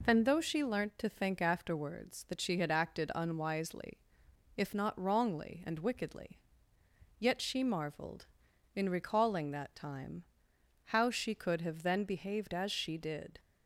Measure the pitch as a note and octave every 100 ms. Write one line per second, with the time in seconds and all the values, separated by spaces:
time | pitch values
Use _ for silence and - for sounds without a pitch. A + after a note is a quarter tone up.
0 | - A3+ A3+ D4+ D#4+ D#4 C#4 G3+ G#3 -
1 | G#3+ - F#3+ F#3 E3+ F3 - D#3+ D3 E3
2 | - - - F3+ - F3 E3 D#3 E3 -
3 | D#3 - E3 D#3+ D#3 D#3 D#3+ - - -
4 | _ - - - _ - G3 G3+ G3+ -
5 | F#3 G#3+ A#3+ D#3 - E3+ F3+ D#3+ G3 B3
6 | - - - - _ - _ _ _ _
7 | - - A3+ B3 - C4 C4 F#3 D3 -
8 | - - - _ _ _ _ - G3 F3+
9 | - G#3+ A3+ F#3+ D3 C#3+ C#3 - D3+ C#3
10 | C3+ E3+ - _ _ _ _ _ - A3
11 | A#3+ - - G#3+ - E3+ E3 D#3+ F3 F#3+
12 | G3+ F#3+ G3 G#3 G3 F3 G3 - - D#3+
13 | D#3+ D3+ D#3 - _ _